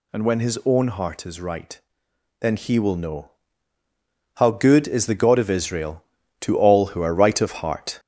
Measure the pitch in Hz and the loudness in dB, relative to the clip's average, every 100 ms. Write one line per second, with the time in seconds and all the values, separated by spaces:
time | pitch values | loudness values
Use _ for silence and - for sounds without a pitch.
0 | _ 104 110 117 117 113 131 127 127 98 | _ -4 -2 0 -2 -2 0 0 0 -4
1 | 87 78 90 85 87 82 85 - _ _ | -8 -8 -16 -12 -10 -10 -12 -20 _ _
2 | _ _ _ _ 117 110 - 117 104 87 | _ _ _ _ -4 -4 -2 0 0 -2
3 | 85 76 - _ _ _ _ _ _ _ | -6 -10 -14 _ _ _ _ _ _ _
4 | _ _ _ - 120 101 131 147 147 123 | _ _ _ 0 0 4 4 4 4 -4
5 | 110 101 117 123 101 92 82 87 78 80 | -2 0 4 4 2 -2 -4 -6 -8 -12
6 | _ _ _ _ - - 104 101 95 87 | _ _ _ _ -4 2 6 6 2 -4
7 | 82 85 104 104 107 - 82 73 - - | -4 2 2 2 -4 -4 -8 -8 -10 -14